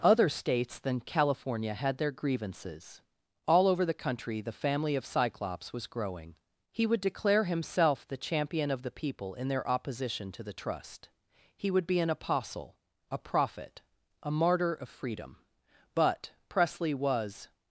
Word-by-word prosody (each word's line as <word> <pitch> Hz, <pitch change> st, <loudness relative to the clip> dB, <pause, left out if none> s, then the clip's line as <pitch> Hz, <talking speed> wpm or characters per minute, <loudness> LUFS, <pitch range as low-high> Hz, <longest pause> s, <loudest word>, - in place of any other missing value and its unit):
Other 215 Hz, -5 st, +8 dB
States 125 Hz, -3 st, -1 dB
than 125 Hz, -2 st, -1 dB
California 130 Hz, -7 st, 0 dB
had 135 Hz, +2 st, -1 dB
their 150 Hz, -, +2 dB
grievances. 105 Hz, -, -5 dB, 0.5 s
All 175 Hz, +4 st, +8 dB
over 185 Hz, -1 st, +4 dB
the 165 Hz, -, +1 dB
country 115 Hz, -6 st, -4 dB
the 115 Hz, -, -5 dB
family 145 Hz, +4 st, 0 dB
of 135 Hz, -, -2 dB
cyclops 100 Hz, -7 st, -1 dB
was 120 Hz, -2 st, -5 dB
growing. 90 Hz, -8 st, -6 dB, 0.4 s
He 230 Hz, -1 st, +2 dB
would 230 Hz, -2 st, +2 dB
declare 200 Hz, +2 st, +4 dB
himself 165 Hz, -4 st, +2 dB
the 135 Hz, -, -6 dB
champion 150 Hz, +1 st, 0 dB
of 130 Hz, -2 st, -1 dB
the 125 Hz, -, -4 dB
People 120 Hz, -, -6 dB
in 125 Hz, +1 st, -4 dB
their 135 Hz, -1 st, -1 dB
opposition 125 Hz, -5 st, -2 dB
to 95 Hz, -, -10 dB
the 105 Hz, -1 st, -8 dB
Trust. -, -, -8 dB, 0.5 s
He 200 Hz, -, -2 dB
would 185 Hz, -2 st, +3 dB
be 180 Hz, +1 st, +2 dB
an 165 Hz, -1 st, +2 dB
apostle, 160 Hz, -, -2 dB, 0.3 s
a -, -, -3 dB
prophet, -, -, -1 dB, 0.4 s
a 150 Hz, -, -3 dB
martyr 170 Hz, +2 st, +4 dB
of 130 Hz, -6 st, -10 dB
Freedom. 120 Hz, -5 st, -8 dB, 0.6 s
But -, -, +2 dB, 0.2 s
Presley 170 Hz, -3 st, +2 dB
was 120 Hz, -7 st, -1 dB
135 Hz, 155 wpm, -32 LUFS, 115-165 Hz, 0.6 s, Other